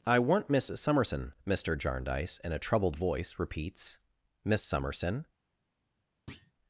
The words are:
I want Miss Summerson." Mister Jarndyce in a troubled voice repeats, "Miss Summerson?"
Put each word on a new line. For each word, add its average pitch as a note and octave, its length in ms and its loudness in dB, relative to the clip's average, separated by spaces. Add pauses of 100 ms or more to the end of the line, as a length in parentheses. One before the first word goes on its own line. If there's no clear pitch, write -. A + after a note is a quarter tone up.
I A#2+ 120 4
want C#3+ 320 2
Miss C#3 260 4
Summerson." G#2 580 0 (120)
Mister F2+ 300 0
Jarndyce C2 640 -2
in E2 140 -4
a D2+ 60 -2
troubled G2 360 0
voice D#2+ 440 -2
repeats, - 640 -4 (460)
"Miss G#2 180 2
Summerson?" E2+ 640 0 (1400)